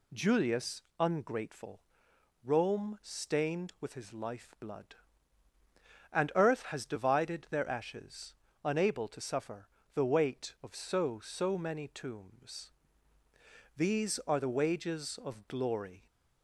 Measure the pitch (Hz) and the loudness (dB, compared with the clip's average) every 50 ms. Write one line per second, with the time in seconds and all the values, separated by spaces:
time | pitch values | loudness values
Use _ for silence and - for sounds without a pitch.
0 | _ _ - 110 147 196 247 233 151 120 117 123 - - - - _ _ _ - | _ _ -10 0 4 4 6 6 6 4 2 0 0 -4 -10 -10 _ _ _ 0
1 | 165 170 170 156 - - 113 113 110 - - - - 117 98 - _ _ _ _ | 2 2 2 -2 -4 -4 -4 -4 -4 -6 -10 -14 -14 -14 -14 -18 _ _ _ _
2 | _ _ _ _ _ _ _ _ - 123 147 160 175 190 202 208 208 208 208 - | _ _ _ _ _ _ _ _ 0 4 4 4 6 4 2 0 -2 -4 -8 -10
3 | _ - - - - - 156 147 156 156 165 175 180 180 - _ - 135 - 135 | _ -12 -10 -10 -4 0 2 2 2 2 0 -4 -6 -8 -8 _ -10 -10 -10 -12
4 | 110 90 117 110 110 113 123 120 - - - _ 113 107 104 104 101 _ - - | -14 -12 -10 -6 -6 -6 -6 -8 -14 -20 -16 _ -12 -12 -12 -12 -16 _ -20 -20
5 | _ _ _ _ _ _ _ _ _ _ _ _ _ _ _ _ _ - - - | _ _ _ _ _ _ _ _ _ _ _ _ _ _ _ _ _ -20 -20 -20
6 | - - - 165 147 147 - 185 196 233 254 - - - - 139 117 - 147 117 | -20 0 2 2 2 4 6 8 8 8 6 4 -2 -6 -6 -6 -4 -4 -4 2
7 | 120 131 135 147 165 160 170 156 - - 160 147 135 - 131 117 - - - 120 | 4 4 4 4 4 0 -4 -8 -6 -4 -2 -2 0 0 -2 -6 -6 -10 -12 -12
8 | - - - - - - - _ _ _ _ _ - 143 143 156 185 - 139 131 | -14 -14 -16 -16 -16 -16 -18 _ _ _ _ _ -2 0 2 4 2 2 2 -2
9 | 113 104 - - - - - 135 - - 107 101 101 _ _ _ _ _ _ 151 | -6 -6 -8 -12 -8 -4 -4 -4 -4 -6 -14 -14 -16 _ _ _ _ _ _ 0
10 | 139 123 139 160 156 135 127 _ - - - _ - 113 - - - - - 185 | 2 4 6 4 4 2 0 _ -14 -16 -14 _ -18 -14 -14 -14 -6 -2 0 0
11 | 175 139 113 107 - - - - 180 185 196 180 165 165 160 156 147 135 _ - | 2 0 -2 -6 -10 -12 -4 -2 0 0 0 0 -2 -4 -4 -6 -8 -10 _ -10
12 | - 135 113 104 95 95 113 - - - - - - - _ _ _ _ _ _ | -8 -8 -8 -8 -14 -18 -20 -20 -18 -14 -14 -14 -14 -14 _ _ _ _ _ _
13 | _ _ _ _ _ _ _ _ - - - - - _ _ 139 160 190 220 220 | _ _ _ _ _ _ _ _ -20 -20 -20 -20 -20 _ _ 0 2 2 4 2
14 | 214 202 - - - - 151 139 131 131 120 135 147 160 175 160 - 170 165 156 | 0 0 -2 -4 0 0 2 2 2 0 2 4 4 4 2 0 -2 -6 -6 -4
15 | 147 - - - 247 151 117 104 104 _ 135 127 127 123 117 107 101 92 90 87 | -6 -10 -10 -8 -8 -10 -10 -10 -10 _ -2 0 0 0 0 -2 -4 -8 -12 -18
16 | - _ _ _ _ _ _ _ | -20 _ _ _ _ _ _ _